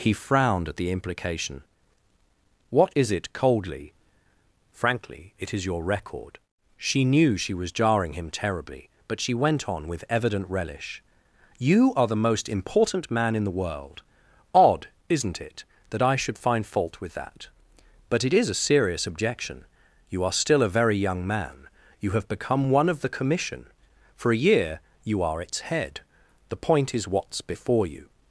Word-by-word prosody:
He 110 -3 +3
frowned 120 - +2
at 75 - -9
the 90 0 -3
implication. 90 -6 -5 1.1
"What 190 - +5
is 135 -6 +3
it?" - - -4
coldly. 95 - 0 0.8
"Frankly, 95 +7 -3
it - - -9
is 100 -3 -3
your 85 -3 -4
record." 100 +3 -6 0.4
She 135 -1 +1
knew 140 - +5
she 100 - -3
was 90 -2 -6
jarring 105 -6 +2
him 80 -1 -10
terribly, - - -6 0.2
but - - -5
she 125 - -1
went 145 -1 +1
on 80 -6 -5
with 85 0 -8
evident 110 -5 -1
relish, 85 -6 -7 0.6
"You 220 - +5
are 120 - +4
the 110 0 0
most 115 -2 +1
important 185 - 0
man 115 -1 +1
in 110 - 0
the 95 -3 -4
world. 75 -7 -7 0.5
Odd, - - +7 0.2
isn't 125 - -1
it, - - -14 0.3
that - - -4
I 130 +2 +5
should 120 -5 -3
find 115 -2 +1
fault 90 -5 -3
with - - -11
that? - - -12 0.6
But 120 0 +2
it 130 - 0
is 235 - +5
a - - +1
serious 140 - +3
objection. 85 - -5 0.4
You 90 -1 -3
are 95 0 -1
still 145 +3 +5
a 110 0 0
very 115 -3 +4
young 95 -2 -2
man; 105 -3 -5 0.3
you - - -3
have - - -4
become 135 +1 -1
one 145 +5 +5
of 165 -5 -2
the 135 - -4
commission; 130 - -2 0.5
for 120 - +1
a 115 +4 +1
year, 90 - +4 0.2
you 105 -3 -2
are 80 0 -2
its - - -5
head. - - -4 0.5
The - - -7
point 140 -5 +2
is, 110 -5 -2
what's - - -3
before 115 -4 0
you?" 70 -6 -13
110 Hz, 170 wpm, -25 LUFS, 90-130 Hz, 1.1 s, Odd